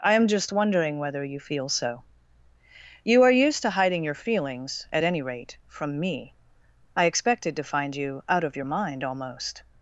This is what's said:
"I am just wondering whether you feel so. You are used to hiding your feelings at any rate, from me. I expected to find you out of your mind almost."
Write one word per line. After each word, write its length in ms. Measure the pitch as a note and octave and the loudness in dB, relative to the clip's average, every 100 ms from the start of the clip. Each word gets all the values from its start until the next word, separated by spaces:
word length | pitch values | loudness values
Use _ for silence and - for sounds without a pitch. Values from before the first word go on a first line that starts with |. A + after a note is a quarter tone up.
"I 100 | G3+ | 4
am 140 | A3 A3+ | 4 4
just 240 | G#3 - | 2 0
wondering 460 | G3+ G#3 F#3 D#3 D3 | 0 2 2 0 -2
whether 260 | C#3+ C#3 | -4 -4
you 160 | C#3 C#3 | -6 -8
feel 300 | - C#3+ C3+ | -6 -6 -2
so. 340 | - B2 A#2+ - _ _ _ _ _ _ - - - | -2 -4 -6 -16 _ _ _ _ _ _ -20 -20 -8
You 180 | - B3 | 4 6
are 100 | B3+ | 8
used 300 | B3+ C#4+ D4 | 6 4 2
to 80 | A3+ | -2
hiding 340 | F#3 F#3 F3 | 2 2 2
your 120 | D#3 | -4
feelings 720 | D3 - A3 C#3 B2+ C3+ - - | -4 -2 -2 -2 -8 -10 -12 -4
at 120 | D#3 | 0
any 180 | E3+ E3+ | 0 -2
rate, 380 | C3 B2 - - _ | -4 -10 -14 -20 _
from 340 | - D3+ C#3+ | -8 -6 -4
me. 340 | F#3 C3+ A2+ _ _ _ _ _ _ - | -4 -6 -10 _ _ _ _ _ _ 2
I 80 | |
expected 520 | F3 - A#3+ A#3+ E3+ D3 | 2 2 0 0 -2 -6
to 60 | |
find 320 | C#3+ D3 C#3+ | -4 -4 -2
you 280 | C#3 C#3 C3+ - | -4 -6 -8 -2
out 160 | F3+ | 0
of 120 | D3+ C#3 | 0 -4
your 80 | |
mind 420 | C3+ D3+ D#3 C3+ | -4 -4 -4 -4
almost." 600 | C3+ C3 C3 B2+ - - - _ | -6 -6 -10 -10 -12 -12 -20 _